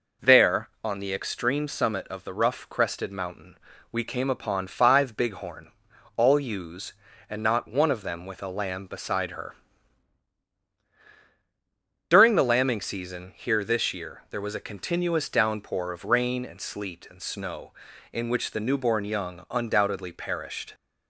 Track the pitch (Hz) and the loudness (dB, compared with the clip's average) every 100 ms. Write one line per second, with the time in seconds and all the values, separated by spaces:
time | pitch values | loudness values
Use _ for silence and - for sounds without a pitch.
0 | _ _ 127 127 98 95 - _ 110 98 | _ _ 8 8 8 2 -4 _ -6 -4
1 | 98 95 - - 120 143 147 - 117 101 | -4 -4 -4 -2 -2 0 -4 0 0 0
2 | - 95 - 95 117 - - - 113 - | -6 -10 -8 0 0 0 -10 0 0 0
3 | 101 98 90 - 90 92 - - _ 113 | -6 -4 -6 -8 -20 -20 -20 -20 _ -6
4 | 117 127 135 127 - 98 95 - 123 135 | -4 -2 -2 -2 -2 -2 -4 2 6 6
5 | 135 110 120 95 92 80 82 _ _ - | 2 -2 -4 -4 -10 -12 -18 _ _ -20
6 | - - 123 147 135 101 82 87 - - | -10 4 6 6 2 -6 -6 -10 -12 -14
7 | - - - 107 110 117 - 117 156 117 | -20 -20 -10 -2 0 0 0 0 2 0
8 | 95 85 92 92 98 95 98 92 95 98 | -4 -6 -8 -8 -6 -4 -4 -4 -8 -10
9 | - 95 90 - - - _ _ _ _ | -2 -2 -2 -6 -12 -14 _ _ _ _
10 | _ _ _ _ _ _ _ _ _ _ | _ _ _ _ _ _ _ _ _ _
11 | - - _ _ _ _ _ _ _ _ | -20 -20 _ _ _ _ _ _ _ _
12 | _ 180 226 202 127 120 131 110 - 98 | _ 8 8 6 4 4 4 0 -4 -6
13 | 90 90 90 - - 110 98 117 - 90 | -8 -10 -12 -10 -2 0 0 0 -2 -4
14 | 80 - _ 104 101 104 - 101 - 175 | -10 -12 _ -6 -6 -6 -8 -10 -4 -2
15 | 175 165 - 120 110 107 - 95 90 87 | 0 0 0 2 2 0 -4 -4 -4 -6
16 | 101 120 123 127 127 85 - 104 101 87 | 0 2 2 -4 -6 -8 -8 -6 -8 -8
17 | - 92 - - 95 78 73 - - - | -16 -10 -8 -4 -6 -6 -12 -18 -20 -20
18 | - 117 117 120 - 107 110 139 123 110 | -8 -6 -2 -2 -2 -4 -2 0 0 0
19 | 104 107 90 87 - 120 117 107 101 95 | 0 -4 -4 -10 -6 -4 2 2 2 0
20 | 92 - - 87 76 - - - _ _ | -8 -10 -6 -6 -6 -10 -12 -18 _ _